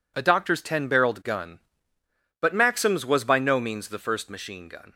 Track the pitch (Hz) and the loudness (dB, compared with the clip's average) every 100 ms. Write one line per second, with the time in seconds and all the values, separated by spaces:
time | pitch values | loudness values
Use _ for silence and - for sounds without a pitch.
0 | _ 139 131 180 190 170 - 156 135 131 | _ -2 2 2 2 -4 -2 -4 2 4
1 | 123 104 117 104 85 87 _ _ _ _ | 4 0 -4 -6 -6 -16 _ _ _ _
2 | _ _ _ _ 160 190 240 233 214 180 | _ _ _ _ -2 2 2 2 0 0
3 | 123 143 117 131 135 135 113 107 - 104 | 2 0 4 2 4 0 0 -6 -10 -8
4 | - 110 - 98 - 95 85 - - | -4 -4 -6 -14 -12 -14 -16 -20 -20